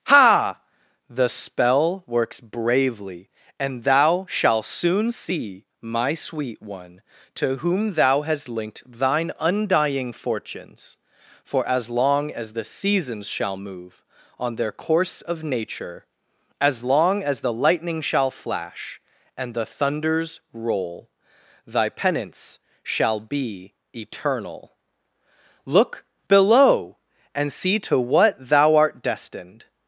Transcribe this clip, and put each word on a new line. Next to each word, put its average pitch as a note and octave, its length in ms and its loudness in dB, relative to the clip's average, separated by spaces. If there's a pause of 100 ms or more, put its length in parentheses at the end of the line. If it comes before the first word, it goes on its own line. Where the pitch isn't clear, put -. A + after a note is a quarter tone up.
Ha! G#3 540 6 (500)
the B2 180 2
spell C#3+ 800 0
works A#2 320 -2
bravely, A2+ 880 -2 (300)
and C3+ 240 -6
thou D3+ 460 4
shalt A2+ 360 2
soon G3+ 460 0
see, A#2+ 540 -6 (160)
my A#2 320 -2
sweet D3 480 -6
one, F2+ 400 -12 (340)
to C3+ 220 -2
whom F3+ 380 -2
thou C#3 260 4
hast D3 260 -4
linked A2 380 -8
thine C3 540 -2
undying D3+ 760 0
fortunes, - 840 -8 (460)
for C3 240 -2
as B2 220 -2
long C#3+ 420 2
as A2 220 -8
the A2 120 -6
seasons C3 640 -2
shall G2 300 -4
move F#2 480 -12 (340)
on A#2+ 160 -4
their A2 160 -2
course - 500 -2
of E3 220 -8
nature, G#2+ 640 -6 (560)
as C3+ 220 0
long D#3+ 400 2
as C#3+ 180 -2
the B2 120 0
lightning D#3+ 480 0
shall C#3 300 0
flash, - 720 -8 (360)
and B2 160 -8
the A2+ 120 -2
thunders D#3 760 -2 (120)
roll, G#2 560 -4 (560)
thy A2+ 240 0
penance B2 680 -4 (240)
shall A2+ 360 0
be A2 540 -6 (220)
eternal. A2+ 800 -6 (920)
Look E3+ 400 2 (220)
below! G3 680 4 (380)
and C#3+ 180 -2
see G3 260 0
to D3 200 2
what D#3 400 4
thou D3 360 4
art D3+ 260 2
destined.' G#2+ 640 -6 (240)